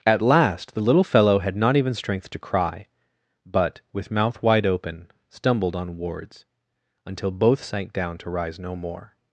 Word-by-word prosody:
At 110 -1 +5
last 140 +8 +3
the 110 - -4
little 125 - +5
fellow 105 - +5
had 95 -1 -4
not 115 +6 +3
even 130 -2 +2
strength 100 -3 -5
to - - -9
cry, - - -3 0.6
but, - - -1
with 100 +2 -8
mouth 110 +2 -1
wide 110 -2 +4
open, 85 -3 -3 0.2
stumbled 105 -8 -1
on 90 -1 -7
wards, 85 0 -10 0.6
until 95 0 -5
both 115 +8 +3
sank 100 -3 -7
down 85 -3 -5
to - - -11
rise 85 -1 -5
no 90 0 -8
more. 85 0 -11
100 Hz, 175 wpm, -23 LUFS, 90-110 Hz, 0.6 s, At